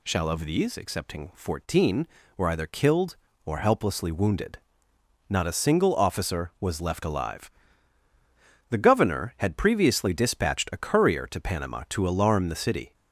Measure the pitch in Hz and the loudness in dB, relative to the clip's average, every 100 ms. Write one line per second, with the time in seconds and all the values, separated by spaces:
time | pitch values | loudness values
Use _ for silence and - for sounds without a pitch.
0 | - 92 80 80 78 87 226 - - - | -4 -2 -2 -4 -2 -2 -4 -6 -10 -10
1 | 76 76 76 - - 78 - 175 156 104 | -8 -12 -12 -12 -8 -8 0 2 2 0
2 | 170 _ _ - 87 82 78 - 143 165 | -4 _ _ -2 0 0 -4 0 2 2
3 | 185 - _ _ - 76 107 110 104 - | 0 -8 _ _ -8 0 2 2 0 -2
4 | 87 82 104 101 - - _ _ _ _ | -4 0 0 0 -6 -12 _ _ _ _
5 | _ _ _ 98 85 - 143 165 190 - | _ _ _ -2 0 0 2 4 2 2
6 | 98 - 92 87 85 _ 95 80 85 82 | 2 0 -4 -4 -6 _ -6 -4 -4 -4
7 | 82 71 58 50 - _ _ _ _ _ | -4 -4 -6 -8 -18 _ _ _ _ _
8 | _ _ _ _ _ _ _ 113 220 254 | _ _ _ _ _ _ _ 4 6 6
9 | 120 69 104 - 98 - 214 226 156 - | 4 2 -6 -2 -4 2 0 4 4 4
10 | 101 85 117 - 80 67 - - - 214 | -2 0 -2 0 -2 -2 -6 -8 0 4
11 | 175 73 64 - - 85 65 58 - - | 4 2 -6 -10 -6 -6 -6 -10 -8 -2
12 | 90 92 104 104 90 78 - 82 62 _ | 0 2 4 4 0 -2 -4 -4 -8 _
13 | _ | _